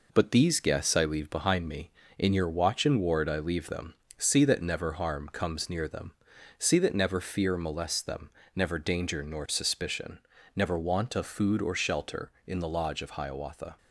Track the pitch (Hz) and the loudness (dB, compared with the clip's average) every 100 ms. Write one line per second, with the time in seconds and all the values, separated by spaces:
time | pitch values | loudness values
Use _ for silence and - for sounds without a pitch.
0 | _ - - 120 165 151 - 73 - 85 | _ 4 6 6 6 4 2 2 2 2
1 | 78 76 76 80 90 92 82 73 82 _ | 2 0 -4 -2 0 0 -2 -8 -12 _
2 | - - 98 98 87 85 87 120 151 131 | -20 0 2 2 0 4 2 4 2 2
3 | 87 80 76 76 78 87 80 - - - | 2 2 0 -2 0 -2 -2 -8 -8 -18
4 | _ - - 139 139 - 85 90 85 80 | _ -2 2 6 6 4 0 -2 -2 -2
5 | 85 73 71 - 85 80 - 85 78 - | -4 -4 -8 -4 -4 -4 -6 -4 -4 -6
6 | 90 _ _ - - _ - 170 180 98 | -12 _ _ -20 -20 _ 2 4 4 2
7 | 92 92 - - 95 90 82 78 82 - | 0 0 -2 0 2 2 -2 -4 -4 -4
8 | - - 78 - - 92 87 82 76 87 | -4 -10 -10 -20 -8 -2 0 0 0 0
9 | 90 76 73 78 76 - - - 85 - | 0 -4 -6 -8 -4 -2 -2 -4 -4 -6
10 | - - _ - - - 98 87 82 92 | -8 -14 _ -20 -10 -2 0 0 0 0
11 | 120 101 - - 101 104 87 92 - 78 | 0 -4 -4 0 2 2 0 -2 -2 -2
12 | - - - _ - 92 82 82 80 76 | -4 -10 -10 _ -8 -4 -2 -2 -2 -4
13 | 82 - 71 67 71 78 82 - _ | -8 -8 -6 -6 -10 -10 -14 -14 _